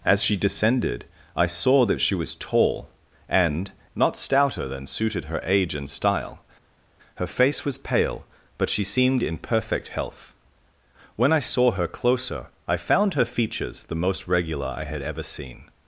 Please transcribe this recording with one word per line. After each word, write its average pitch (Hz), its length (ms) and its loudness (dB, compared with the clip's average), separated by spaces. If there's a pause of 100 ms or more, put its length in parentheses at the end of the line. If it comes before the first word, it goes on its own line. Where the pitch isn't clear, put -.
As 101 200 4
she 107 120 2
descended, 98 680 0 (300)
I 85 100 4
saw 127 400 4
that 87 160 0
she - 140 0
was 82 200 -2
tall, 80 540 0 (400)
and, 87 420 0 (240)
not 135 220 2
stouter 131 520 0
than 67 180 -6
suited 104 380 -2
her 78 180 -4
age 90 320 0
and 71 160 -6
style. 78 520 -2 (720)
Her 90 100 -2
face 135 400 0
was 139 120 -2
pale, 80 480 -2 (300)
but 95 140 0
she 104 140 0
seemed 127 380 2
in 80 160 -2
perfect - 520 -2
health. - 460 -8 (840)
When 135 160 2
I 156 80 2
saw 123 320 4
her 92 160 0
closer, 120 580 -2 (220)
I 87 80 2
found 185 380 2
her 123 100 2
features - 600 -2
the 82 120 -4
most 90 320 -2
regular 80 440 0
I 71 120 -6
had 71 180 -6
ever 78 220 -6
seen. 64 440 -8 (180)